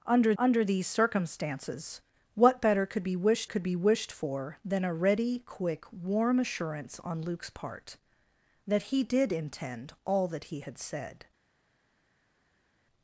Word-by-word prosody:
Under 235 -2 +6
under 245 -2 +5
these 195 -3 0
circumstances 165 - -1 0.3
what 250 +3 +7
better 205 -3 +4
could 215 +1 -4
be 185 0 -2
wished 215 +5 +2
could 210 - -3
be 180 0 -2
wished 210 +5 +3
for 135 0 -6
than 195 -1 -1
a 180 - 0
ready, 225 +8 +1
quick, 170 -5 -4
warm 220 +6 +1
assurance 155 - -4
on 165 -2 -6
Luke's 170 0 -6
part, - - -11 0.7
that 205 0 +1
he 265 +5 +1
did 255 +2 +2
intend 145 -4 -7
all 190 -1 +2
that 160 -4 -8
he 150 -5 -9
had - - -13
said? - - -7
190 Hz, 145 wpm, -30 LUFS, 165-225 Hz, 0.7 s, what